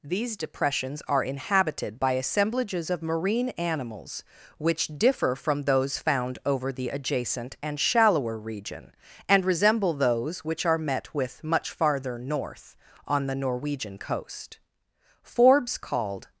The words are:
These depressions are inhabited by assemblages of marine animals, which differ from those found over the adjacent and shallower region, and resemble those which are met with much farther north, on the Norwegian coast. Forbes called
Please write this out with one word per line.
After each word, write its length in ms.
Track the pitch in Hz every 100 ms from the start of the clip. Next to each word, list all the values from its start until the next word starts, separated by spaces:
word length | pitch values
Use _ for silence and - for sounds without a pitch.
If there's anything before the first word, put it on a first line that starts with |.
These 320 | 143 190 240
depressions 680 | 220 156 - 151 - 135 151 -
are 160 | 139
inhabited 760 | 120 135 - 190 175 - 110 110
by 140 | 131
assemblages 760 | 131 127 - 208 247 233 180 160
of 140 | 175
marine 460 | 160 165 185 233 254
animals, 760 | - 170 156 120 104 71 - - - - _
which 300 | 156 160 - 147
differ 380 | 226 269 139
from 280 | 131 - 147
those 360 | 143 135 135 -
found 400 | - 135 123 123
over 300 | - 135 131
the 160 | 127 127
adjacent 680 | 143 131 135 120 - 123 -
and 180 | 151 147
shallower 580 | - 233 220 165 117 110
region, 540 | 110 107 101 73 - _ - - -
and 160 | 196
resemble 480 | 185 165 208 226 196
those 500 | 147 131 117 135 180
which 220 | 156 160
are 140 | 175 160
met 340 | 151 131 -
with 300 | 147 127 -
much 260 | 156 165 -
farther 480 | - 156 139 131 120
north, 580 | 127 147 87 - - - - -
on 220 | - 143 135
the 80 |
Norwegian 640 | 135 135 123 147 139 101 98
coast. 580 | - 113 - - - - _ _ _ _ _ _
Forbes 560 | - - 247 277 240 -
called 500 | - 131 104 98 - _